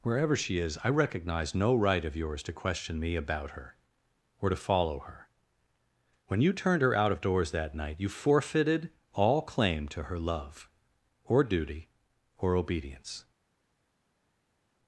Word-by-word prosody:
Wherever 140 Hz, +6 st, +2 dB
she 95 Hz, -7 st, -1 dB
is, 80 Hz, -2 st, -3 dB
I 110 Hz, -, +1 dB
recognize 90 Hz, -, 0 dB
no 105 Hz, +7 st, +3 dB
right 95 Hz, -6 st, +3 dB
of 80 Hz, -2 st, -6 dB
yours 75 Hz, -2 st, -5 dB
to -, -, -8 dB
question 80 Hz, -, -4 dB
me 85 Hz, +2 st, -2 dB
about 75 Hz, -3 st, -4 dB
her, -, -, -15 dB, 0.7 s
or -, -, +2 dB
to -, -, +1 dB
follow 90 Hz, -5 st, 0 dB
her. -, -, -18 dB, 1.0 s
When 95 Hz, +4 st, 0 dB
you 180 Hz, +8 st, +5 dB
turned 185 Hz, -5 st, +2 dB
her 130 Hz, -3 st, +5 dB
out 105 Hz, 0 st, +4 dB
of -, -, -3 dB
doors 95 Hz, -5 st, +1 dB
that 80 Hz, -1 st, -4 dB
night, 75 Hz, 0 st, -7 dB
you 100 Hz, 0 st, -2 dB
forfeited 155 Hz, +7 st, +2 dB, 0.2 s
all 110 Hz, +10 st, +4 dB
claim 80 Hz, -, 0 dB
to 70 Hz, -, -8 dB
her 90 Hz, -, -7 dB
love, 80 Hz, -2 st, -6 dB, 0.5 s
or 130 Hz, +6 st, +5 dB
duty, 80 Hz, -, -4 dB, 0.5 s
or 90 Hz, -1 st, +1 dB
obedience." 80 Hz, -7 st, -4 dB
90 Hz, 155 wpm, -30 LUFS, 80-125 Hz, 1.0 s, you